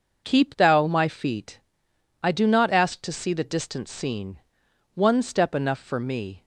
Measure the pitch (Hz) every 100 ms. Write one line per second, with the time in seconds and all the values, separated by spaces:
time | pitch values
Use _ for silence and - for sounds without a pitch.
0 | _ _ - 262 277 - 175 156 156 165
1 | 160 - 147 110 - - _ _ _ _
2 | _ _ 180 180 220 226 233 185 180 -
3 | - - 180 165 156 165 - - - -
4 | 143 110 95 95 _ _ _ _ _ -
5 | 208 240 247 - 170 147 139 135 - 127
6 | 127 127 98 92